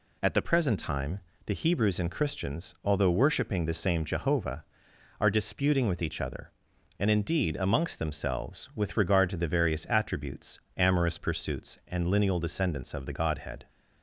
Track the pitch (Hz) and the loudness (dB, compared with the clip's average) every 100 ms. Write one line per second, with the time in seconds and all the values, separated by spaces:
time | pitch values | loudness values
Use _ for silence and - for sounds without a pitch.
0 | _ _ 98 104 - 170 151 101 - 69 | _ _ 0 0 2 2 4 0 0 -2
1 | 69 95 - _ - 92 160 160 107 90 | -2 -4 -10 _ -6 0 0 4 2 2
2 | 85 - - - 71 78 - - 101 98 | -2 0 -2 -2 -4 -4 -8 -6 0 4
3 | 95 87 143 - 120 95 80 82 95 85 | 4 4 2 2 -2 0 0 0 0 0
4 | 80 78 135 143 87 71 - _ _ _ | 0 -2 0 0 -2 -8 -12 _ _ _
5 | - _ 107 104 - - 143 135 117 87 | -20 _ 2 2 -2 -2 0 2 2 0
6 | 82 - 65 - - _ _ _ _ _ | -4 -4 -6 -6 -14 _ _ _ _ _
7 | 104 107 104 165 90 73 95 117 165 - | 2 2 2 0 0 0 0 0 0 -2
8 | 78 - 67 62 57 - - - 104 - | -4 -2 -2 -2 -6 -10 -12 -4 -2 0
9 | 90 98 95 90 82 85 85 78 - 110 | 4 4 4 0 0 2 2 0 0 -2
10 | - 80 71 - - - _ - 92 90 | 0 -4 -4 -8 -12 -14 _ 0 2 4
11 | 85 - - 82 - 69 - - _ 90 | 2 0 -4 -4 -4 -6 -6 -16 _ -2
12 | 87 104 101 90 80 - 92 73 62 73 | 2 2 2 2 -2 0 -2 -2 -6 -8
13 | 67 - 80 76 - 58 - _ _ _ | -6 -2 -2 -2 -6 -12 -14 _ _ _